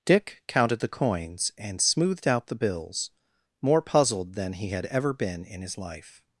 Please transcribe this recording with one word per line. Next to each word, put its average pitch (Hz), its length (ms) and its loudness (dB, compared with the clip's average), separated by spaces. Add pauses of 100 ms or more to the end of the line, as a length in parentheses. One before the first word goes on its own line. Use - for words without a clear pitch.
Dick - 440 4
counted 117 320 2
the 113 80 -2
coins 87 680 -2
and 104 220 -8
smoothed 175 480 2
out 123 200 2
the 123 80 -6
bills, 90 560 -4 (500)
more 151 200 4
puzzled 101 520 2
than 95 200 -4
he 95 160 -6
had 92 180 -4
ever 135 260 0
been 92 320 -4
in 92 160 -12
his 92 160 -10
life. 82 480 -14 (160)